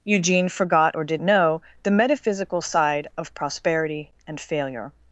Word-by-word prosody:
Eugene 185 -3 +3
forgot 175 -4 +2
or 160 - -3
did 160 +1 -3
know 170 -3 +3 0.2
the 200 - 0
metaphysical 205 -5 +1
side 150 -2 0
of 165 -1 -10
prosperity 155 0 -3 0.2
and 150 -2 -11
failure. 135 -8 -6
165 Hz, 140 wpm, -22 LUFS, 155-190 Hz, 0.2 s, Eugene